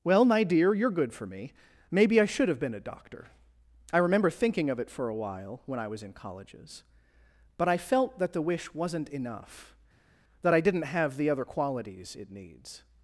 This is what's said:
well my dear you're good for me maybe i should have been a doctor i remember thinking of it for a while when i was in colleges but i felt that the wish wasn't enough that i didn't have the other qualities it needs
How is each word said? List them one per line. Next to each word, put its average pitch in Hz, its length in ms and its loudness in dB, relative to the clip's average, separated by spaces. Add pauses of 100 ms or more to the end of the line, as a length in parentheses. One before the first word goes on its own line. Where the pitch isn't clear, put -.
well 190 220 6
my 220 180 4
dear 180 300 4
you're 220 180 2
good 151 220 -2
for - 120 -10
me 95 280 -12 (360)
maybe 214 320 6
i 208 40 6
should 240 240 0
have 135 100 0
been 127 140 -4
a 101 60 -10
doctor - 480 -16 (640)
i 170 60 2
remember 180 320 4
thinking 185 400 0
of 123 100 -2
it 120 100 -4
for 123 200 -4
a 110 60 -4
while 98 500 -8
when 131 140 -6
i 110 80 -6
was 107 160 -10
in 98 100 -14
colleges - 720 -16 (800)
but 175 80 2
i 180 80 2
felt 254 400 0
that 180 160 -2
the 170 80 0
wish 170 320 -2
wasn't 160 360 -4
enough - 680 -10 (680)
that 170 120 4
i 165 80 6
didn't 175 220 2
have 151 340 -2
the 147 140 0
other 131 140 -2
qualities 113 720 -6
it 98 140 -14
needs 87 520 -18 (200)